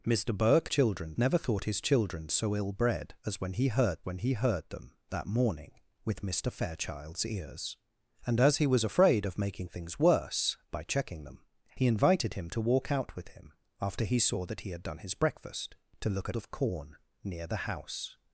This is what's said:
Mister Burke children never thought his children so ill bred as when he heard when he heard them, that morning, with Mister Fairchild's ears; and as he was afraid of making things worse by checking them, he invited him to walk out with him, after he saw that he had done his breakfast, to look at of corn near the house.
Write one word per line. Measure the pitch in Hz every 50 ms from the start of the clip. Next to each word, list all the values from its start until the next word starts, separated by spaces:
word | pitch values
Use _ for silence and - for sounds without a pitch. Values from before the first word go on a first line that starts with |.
| _
Mister | 117 117 110 - - 104
Burke | 98 110 110 135 165 - -
children | - - 135 113 95 - 82 80 80
never | 110 120 131 165
thought | 175 - - 110 98 -
his | 110 104 -
children | - - 143 123 107 92 - 80 80 76
so | - - 113 104 104
ill | 104 101 98
bred | 101 101 117 120 104 73 - - - _ _
as | 107 98 -
when | 95 92 92
he | 101 131
heard | 131 104 127 123 98 82 - -
when | 92 90 92
he | 95 131 131
heard | 104 120 127 98 82 - _
them, | - - - 62 _ _ _ _
that | 95 90 -
morning, | - 107 120 127 113 85 76 76 - - - _ _ _ _ _
with | 110 101 -
Mister | - 95 - - - 123
Fairchild's | - - 113 85 80 - - - 78 71 73 78 85 - -
ears; | - 110 98 78 73 - 80 - - - _ _ _ _ _ _ _ _ _ -
and | - 117 113
as | 127 147 143
he | - 151
was | 139 127 120
afraid | 107 104 - - 185 180 131 104 95
of | 95 -
making | - 101 101 - - 92 -
things | - 92 85 82 - -
worse | 147 175 156 92 69 - - - - - - _ _ _
by | - 80
checking | 80 - - 135 135 - 90 78 73
them, | 69 67 - _ _ _ _ _ _ _
he | - 127
invited | 123 113 101 135 160 190 - - 104
him | - 98 87 85
to | - 117
walk | 110 117 127 131 - -
out | 143 135 - - -
with | 90 - -
him, | - - - 73 _ _ _ _ _ _
after | 98 98 - - 117
he | 95 123 120
saw | - - 120 98 90
that | 90 107 -
he | - 98
had | 87 85
done | 87 - 76
his | - - 92
breakfast, | - _ 160 156 - - - - - - - - - _ _ _ - -
to | - 107
look | 95 95 - -
at | -
of | 117 - _
corn | - - 139 113 90 80 71 73 76 - _ _ _ _
near | - 101 90 82 82
the | 82 110 101 - -
house. | 95 78 - - - - - - - _ _ _